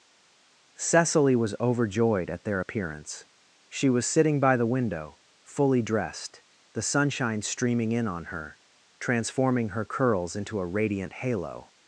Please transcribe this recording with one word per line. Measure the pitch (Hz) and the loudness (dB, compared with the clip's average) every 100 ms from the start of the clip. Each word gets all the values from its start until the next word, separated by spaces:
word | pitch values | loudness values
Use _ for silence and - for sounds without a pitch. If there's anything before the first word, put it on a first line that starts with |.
| _ _ _ _ _ _ _ - | _ _ _ _ _ _ _ -10
Cecily | - 170 160 165 139 127 | 2 4 4 4 6 4
was | 113 - | 2 0
overjoyed | 120 120 113 101 113 101 82 | 0 2 0 2 2 2 0
at | 87 | -4
their | 110 98 | -2 -2
appearance. | 90 113 87 76 76 - - _ _ _ _ | -2 -4 -6 -8 -14 -16 -18 _ _ _ _
She | - 139 | 0 2
was | 123 117 | 2 2
sitting | 160 156 147 | 2 2 4
by | 135 127 | 2 2
the | 117 | 2
window, | 127 117 82 76 - _ _ | 0 -2 -4 -10 -16 _ _
fully | - - 139 131 | -10 0 2 2
dressed, | 104 107 85 - - - _ _ _ | 2 -2 -2 -8 -16 -18 _ _ _
the | 113 | -8
sunshine | - 143 143 - 123 107 | -2 0 0 0 -2 -2
streaming | - - 123 120 110 | -4 -2 0 0 0
in | 117 113 | 0 -2
on | 85 78 | -6 -8
her, | 85 76 - _ _ _ _ | -10 -12 -16 _ _ _ _
transforming | - 117 110 - 131 123 110 | -2 0 0 0 2 2 -2
her | 104 107 | -4 -6
curls | - 127 101 87 107 | 0 2 2 0 -6
into | 98 104 | -6 -4
a | 90 | -2
radiant | 101 107 101 92 | -2 0 -2 -4
halo. | - 127 110 76 60 65 _ | -6 -4 -4 -6 -10 -16 _